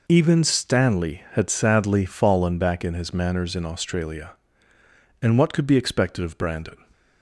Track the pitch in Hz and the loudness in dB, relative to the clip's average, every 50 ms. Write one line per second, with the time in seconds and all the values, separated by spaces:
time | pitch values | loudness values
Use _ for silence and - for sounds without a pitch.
0 | _ - 170 170 156 165 170 165 156 - - - - - 127 123 131 127 104 87 | _ 4 4 4 6 4 4 4 2 0 -2 -4 -2 0 2 2 2 2 2 0
1 | 85 80 73 - - - - 117 98 - - - - 110 110 110 101 101 101 101 | -2 -4 -6 -10 -18 -6 -2 -2 -2 -2 -2 0 2 2 2 2 2 2 0 0
2 | 95 90 - - 120 104 98 92 90 87 87 85 92 90 87 87 - 87 85 87 | 0 -2 -2 0 2 2 4 2 2 0 0 0 0 -2 -2 -2 -6 -6 -6 -6
3 | 85 - - 90 87 90 90 90 87 85 92 92 85 80 80 - - - - 90 | -8 -6 -4 -4 -2 -2 -2 -2 -4 -4 -6 -6 -6 -8 -8 -10 -8 -6 -6 -6
4 | 80 78 80 78 76 80 - _ _ _ _ _ _ _ _ _ _ _ _ _ | -6 -6 -8 -12 -14 -16 -20 _ _ _ _ _ _ _ _ _ _ _ _ _
5 | _ _ _ _ - 113 113 120 151 170 - - 143 139 143 127 - - - - | _ _ _ _ 0 2 4 4 4 2 0 -4 2 2 2 2 2 0 -2 -2
6 | 95 87 - - 90 82 78 _ 92 85 80 80 82 - - _ _ _ _ _ | -2 -2 -2 -8 -8 -8 -6 _ -6 -4 -4 -6 -10 -14 -18 _ _ _ _ _
7 | _ _ _ _ | _ _ _ _